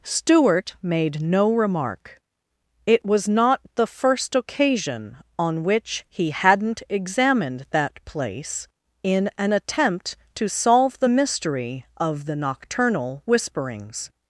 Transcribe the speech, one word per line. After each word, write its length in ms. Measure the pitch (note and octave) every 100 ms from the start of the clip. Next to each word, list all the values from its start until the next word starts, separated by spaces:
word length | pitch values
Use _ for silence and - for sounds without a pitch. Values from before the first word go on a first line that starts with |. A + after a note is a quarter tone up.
Stewart 720 | - - - E4 C4 F3 - -
made 400 | F3+ E3 D#3+ D3+
no 320 | D#3+ F#3 G#3
remark. 640 | A3+ G#3+ F3 B2+ F#2 - - _ _ _ _ _ _
It 200 | - A3+
was 220 | G3 G#3 G3+
not 340 | G#3+ A#3+ C4+ -
the 120 | - A3+
first 480 | - C4 B3+ -
occasion 840 | C4 - - C#4+ B3 D3+ A#2 G#2+ - - -
on 260 | E3+ D#3+
which 420 | E3 A3 - - _
he 220 | - E3
hadn't 500 | D3 F#3+ G3+ G#3+ A3+ -
examined 760 | G3+ F#3 F#3+ C4 B3+ C#3+ B2+ C#3
that 320 | D#3 C#3+ -
place 600 | - D#3 B2 G#2 D#3 - - _ _ _
in 280 | F#3+ F#3+ G3 -
an 140 | G3+
attempt 640 | G3+ - - C4+ F3+ - - _ -
to 120 | G#2
solve 520 | - A#3 B3 C4 -
the 80 | B3
mystery 800 | B3 C#4+ - E3 C3+ A#2+ C3 - _
of 280 | E3 D3 D3
the 100 | D3
nocturnal 840 | C#3+ C3 - - B3 F#3 B2 C#3 -
whisperings. 840 | A#3 - - C3 A2 G#2 A2 - _